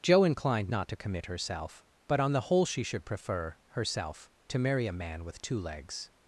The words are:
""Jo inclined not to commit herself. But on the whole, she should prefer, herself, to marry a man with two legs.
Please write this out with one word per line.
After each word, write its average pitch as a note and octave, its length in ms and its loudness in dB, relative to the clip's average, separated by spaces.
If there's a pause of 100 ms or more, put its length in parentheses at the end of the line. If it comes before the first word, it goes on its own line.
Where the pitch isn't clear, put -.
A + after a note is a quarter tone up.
""Jo F#3 220 8
inclined B2 460 2
not G2+ 180 -2
to - 80 -6
commit F#2 320 -4
herself. - 580 -8 (220)
But C#3+ 120 2
on C#3 140 2
the C3 80 4
whole, F3+ 240 4
she - 180 -4
should G#2+ 220 -6
prefer, F2 500 -4 (140)
herself, F#2 600 -6 (200)
to C3+ 100 -2
marry B2+ 280 0
a F#2+ 60 -2
man E2+ 320 -6
with E2+ 180 -10
two B2 160 -4
legs. D#2 520 -10 (160)